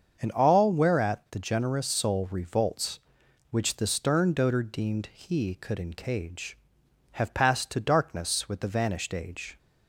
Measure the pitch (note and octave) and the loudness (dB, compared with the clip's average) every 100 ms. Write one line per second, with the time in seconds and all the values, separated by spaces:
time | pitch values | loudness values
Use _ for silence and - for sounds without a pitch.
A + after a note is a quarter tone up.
0 | _ _ A2 A2+ C#3 F#3 G#3+ D#3+ E3 E3 | _ _ -4 4 6 6 6 4 4 4
1 | G#2 G#2+ _ G#2 - A2 B2+ C3+ C3 - | 2 -2 _ -10 -2 0 0 -2 -2 -2
2 | A2 G2 F#2 F#2 F2+ A2 G#2+ - - - | 0 0 -2 -4 0 2 0 -2 -8 -8
3 | _ _ _ _ _ A#2 A2 - G#2+ - | _ _ _ _ _ -2 -2 -2 -2 0
4 | C#3 D#3 F3+ D3 B2+ B2 A2+ A2+ G#2+ G#2+ | 2 2 2 2 2 2 -2 -4 -2 -2
5 | G#2 - - F3 G2 F#2 - G2+ F2 E2 | -4 -14 -4 -2 -2 -4 -6 -6 -4 -8
6 | - A#2+ E2+ F2+ - - _ _ _ _ | -4 -4 -6 -10 -14 -14 _ _ _ _
7 | _ - A2+ - C3 B2+ - - A2 D#3+ | _ -4 -4 2 2 2 -4 -4 2 2
8 | - F2 E2 - - G2 G#2 A2 A2+ E2+ | 2 -6 -4 -4 -4 -6 -4 -2 -2 -2
9 | - F2+ F2 - - - _ _ | -6 -6 -8 -12 -14 -16 _ _